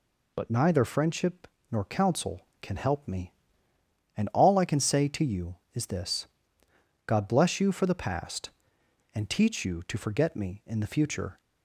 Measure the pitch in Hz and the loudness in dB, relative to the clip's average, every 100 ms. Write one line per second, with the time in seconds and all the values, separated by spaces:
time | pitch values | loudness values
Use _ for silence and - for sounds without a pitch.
0 | _ _ _ - - 113 165 151 113 - | _ _ _ -8 -2 2 4 4 2 2
1 | 160 - 180 - - _ _ 110 98 - | 0 0 -4 -4 -20 _ _ -6 -4 0
2 | 190 - 95 87 _ _ - 95 135 143 | 2 2 -6 -8 _ _ -10 -4 0 -2
3 | - 92 90 _ _ _ _ _ _ _ | -2 -6 -8 _ _ _ _ _ _ _
4 | _ - 208 - 165 196 180 147 - 143 | _ -6 -2 6 6 6 2 0 2 2
5 | 143 - 151 95 85 87 _ 120 - 95 | 0 0 -2 -2 -4 -10 _ -10 -6 -6
6 | 87 - - _ _ _ _ _ _ _ | -4 -6 -8 _ _ _ _ _ _ _
7 | - 107 101 120 175 - 196 185 185 180 | 0 0 2 4 4 2 0 2 -2 0
8 | 202 - - - - _ _ _ _ _ | -4 -6 -6 -12 -12 _ _ _ _ _
9 | _ 113 104 - 220 - 98 85 - - | _ -6 -4 2 2 2 -4 -6 -6 -6
10 | 113 104 156 - 95 101 - 110 107 151 | -4 0 0 -2 -6 -8 -6 -4 -2 -2
11 | 147 - 95 - _ _ | -2 -2 -8 -10 _ _